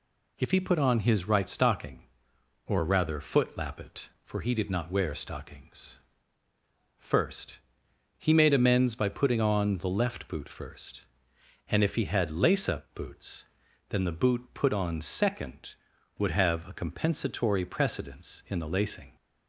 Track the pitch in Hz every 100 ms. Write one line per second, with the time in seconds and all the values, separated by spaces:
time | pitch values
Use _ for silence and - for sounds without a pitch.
0 | _ _ _ _ 123 185 185 165 135 120
1 | 98 107 90 104 95 - 127 101 76 64
2 | - _ _ _ _ _ - 95 80 95
3 | 85 76 - 151 127 - 73 - - -
4 | - _ _ 101 87 113 98 90 82 95
5 | 85 71 - 73 - 71 69 - - -
6 | _ _ _ _ _ _ _ _ _ _
7 | - 117 71 - - - _ _ _ _
8 | _ _ - 160 151 139 123 123 127 107
9 | 101 - 139 113 110 104 101 95 92 98
10 | 120 - - 82 71 - 65 - - -
11 | _ _ _ _ _ _ _ 107 101 -
12 | 92 98 82 78 127 196 - 76 _ -
13 | 65 - - - - _ _ _ _ 101
14 | 90 82 127 123 - - 139 104 87 82
15 | - - 202 196 69 - - - _ _
16 | _ - 101 82 90 85 82 - 85 -
17 | 165 160 127 - 113 101 90 - 135 -
18 | - 71 - - - 92 78 92 104 -
19 | 71 _ _ _